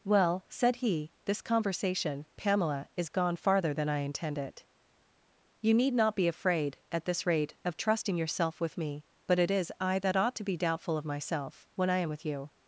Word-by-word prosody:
Well, 190 -3 +4
said 245 0 +2
he, 170 -11 -1
this 200 +1 -1
conversation, 185 -9 0
Pamela, 170 -9 0
is 175 -3 -2
gone 180 +1 +1
farther 190 -3 +2
than 150 +1 -1
I 150 -1 +1
intend 145 +2 -3
it. 140 -1 -7 1.0
You 225 0 +5
need 255 +3 +4
not 220 -3 +3
be 185 -4 +3
afraid, 165 -4 0
at 165 -1 -2
this 180 -1 -1
rate, 160 -4 +1
of 180 -2 -3
trusting 215 -4 +1
yourself 165 0 -1
with 165 -2 -3
me: 150 -3 -5 0.2
but 180 - +5
it 175 +1 +4
is 190 -4 +1
I 185 0 +1
that 190 0 +1
ought 235 +6 +3
to 215 - -4
be 195 -3 -2
doubtful 165 0 0
of 155 - -6
myself, 145 -1 -5
when 185 0 +1
I 185 0 +3
am 175 -3 -1
with 150 0 -6
you. 145 -1 -4
175 Hz, 200 wpm, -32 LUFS, 155-195 Hz, 1.0 s, You